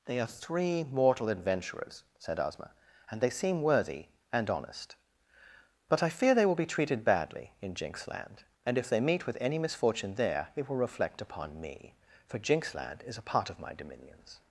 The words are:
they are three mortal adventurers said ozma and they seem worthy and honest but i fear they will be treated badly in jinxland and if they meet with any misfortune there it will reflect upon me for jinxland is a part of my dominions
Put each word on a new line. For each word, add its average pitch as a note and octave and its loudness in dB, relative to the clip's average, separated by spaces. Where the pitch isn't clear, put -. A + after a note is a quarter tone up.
they B2 0
are A2+ 2
three E3+ -2
mortal C3 4
adventurers F#2+ -2
said E2 -4
ozma - -4
and A2 -2
they B2 4
seem F#3 0
worthy A2+ 2
and A2+ 2
honest - -6
but D#3 4
i E3 2
fear C4 4
they A3+ 6
will F3+ 4
be E3 0
treated C#3 0
badly D#2 2
in F#2 -6
jinxland - -8
and B2 2
if A#2+ -4
they A2 4
meet E3 2
with A#2+ -4
any C#3+ 0
misfortune A2+ 0
there F2 0
it C#3 -4
will C#3 -2
reflect - -2
upon D2+ -10
me - -12
for A2+ -6
jinxland - -2
is A#2 -10
a - -16
part G2+ 0
of E2+ -12
my - -10
dominions C2+ -16